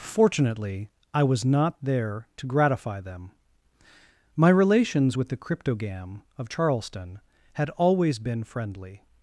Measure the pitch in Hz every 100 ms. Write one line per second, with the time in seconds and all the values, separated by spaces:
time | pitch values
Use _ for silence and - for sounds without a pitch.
0 | - - 220 - 131 110 107 98 107 _
1 | _ 147 139 131 127 139 160 - 135 131
2 | 110 104 - - 131 135 147 127 117 98
3 | 95 90 92 _ _ _ _ _ _ _
4 | _ _ _ - 165 185 196 214 233 151
5 | 135 131 127 127 - 170 - 110 107 92
6 | 92 101 _ - 120 - 165 123 - 101
7 | 90 92 _ _ _ - 151 - 175 185
8 | 170 113 113 117 110 123 107 95 95 98
9 | _ _